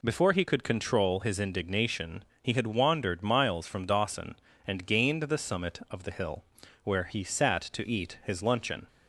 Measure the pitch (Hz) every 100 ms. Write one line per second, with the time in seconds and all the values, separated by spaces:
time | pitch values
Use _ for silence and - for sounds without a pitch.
0 | 117 - 185 185 180 139 - 113 - 117
1 | 95 92 107 98 101 92 82 98 117 -
2 | 82 90 - _ - 120 113 110 139 160
3 | 107 85 104 123 131 85 - 101 92 101
4 | 104 - - - _ - - 95 92 107
5 | 127 156 151 151 - 90 87 - - 95
6 | 92 - 85 - _ _ - - - 95
7 | 90 110 92 - 139 87 - - - 113
8 | 85 - - 90 104 123 - 78 - _